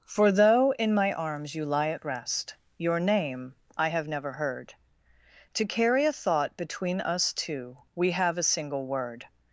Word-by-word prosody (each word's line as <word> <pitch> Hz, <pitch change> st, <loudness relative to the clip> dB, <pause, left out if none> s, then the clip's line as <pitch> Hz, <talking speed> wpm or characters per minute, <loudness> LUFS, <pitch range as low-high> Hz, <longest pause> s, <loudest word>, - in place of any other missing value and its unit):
For 210 Hz, 0 st, +5 dB
though 220 Hz, +7 st, +7 dB
in 220 Hz, -1 st, +2 dB
my 200 Hz, -1 st, +3 dB
arms 150 Hz, -3 st, -6 dB
you 160 Hz, -1 st, -5 dB
lie 150 Hz, +1 st, 0 dB
at 160 Hz, -, -6 dB
rest, 130 Hz, -6 st, -4 dB, 0.2 s
your 170 Hz, 0 st, 0 dB
name 150 Hz, -10 st, -1 dB, 0.2 s
I 160 Hz, 0 st, +2 dB
have 160 Hz, -1 st, -2 dB
never 145 Hz, -2 st, -5 dB
heard, 140 Hz, -2 st, -6 dB, 0.8 s
To 220 Hz, -, +1 dB
carry 235 Hz, +6 st, +2 dB
a 305 Hz, -, +3 dB
thought 165 Hz, -, -1 dB
between 180 Hz, +2 st, -4 dB
us 175 Hz, +1 st, +1 dB
two, 130 Hz, -4 st, -6 dB, 0.2 s
we 180 Hz, +1 st, +2 dB
have 175 Hz, -1 st, +1 dB
a -, -, -2 dB
single 145 Hz, -5 st, 0 dB
word. 125 Hz, -3 st, -5 dB
165 Hz, 170 wpm, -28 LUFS, 145-195 Hz, 0.8 s, though